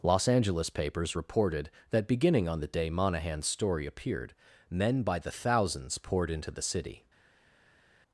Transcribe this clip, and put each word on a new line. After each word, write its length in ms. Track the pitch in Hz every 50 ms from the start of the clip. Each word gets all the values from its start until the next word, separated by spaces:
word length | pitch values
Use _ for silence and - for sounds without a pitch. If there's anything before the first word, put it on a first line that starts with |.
| -
Los 240 | 90 90 95 -
Angeles 440 | 127 123 127 113 101 90 82 82 -
papers 440 | _ - 78 73 - 82 85 82
reported 580 | - 85 76 - - 117 104 92 80 73 76 - _ - - _
that 160 | - 110 101
beginning 400 | - 127 123 147 175 170 117 90
on 140 | 82 82 80
the 80 | 73 -
day 200 | - 85 82 80
Monahan's 580 | 80 87 95 98 87 78 80 85 78 76 76
story 380 | - - - 110 101 87 78 71
appeared, 480 | 73 - - - 135 98 67 57 - - _ _ - - - _ _
men 320 | 87 90 98 117 127 135
by 160 | 110 98 90 87
the 120 | - -
thousands 680 | - - - 120 120 117 104 87 - 69 65 65 - -
poured 320 | - - 95 92 90 80
into 220 | 82 78 76 -
the 100 | 76 -
city. 420 | - - - 90 - - - - _ _ _ _ _ _ _ _ _ _ _ _ _ _ _ _ _ _ _ _ _ _